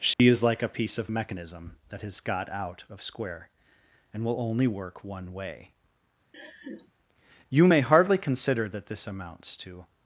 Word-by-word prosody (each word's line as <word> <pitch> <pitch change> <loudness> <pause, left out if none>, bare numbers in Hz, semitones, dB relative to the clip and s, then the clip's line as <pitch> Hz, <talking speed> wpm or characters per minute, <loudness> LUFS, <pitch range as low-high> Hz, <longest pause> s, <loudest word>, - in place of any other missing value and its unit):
She 125 - +6
is 120 -1 +6
like 115 -1 +2
a - - -4
piece 115 0 -3
of 115 -1 -5
mechanism 90 -6 -8 0.2
that - - -12
has 105 -3 -10
got - - -4
out - - -8
of - - -17
square, - - -9 0.6
and 110 +2 -6
will 120 +1 -2
only 120 +2 +1
work 100 -5 -8
one 95 -2 -11
way. 95 0 -11 1.8
You 165 +7 +7
may 165 -5 +7
hardly 165 +9 +6
consider 130 - -1
that 100 +1 -10
this 105 0 -9
amounts 95 -5 -12
to 90 -1 -14
110 Hz, 160 wpm, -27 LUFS, 95-125 Hz, 1.8 s, You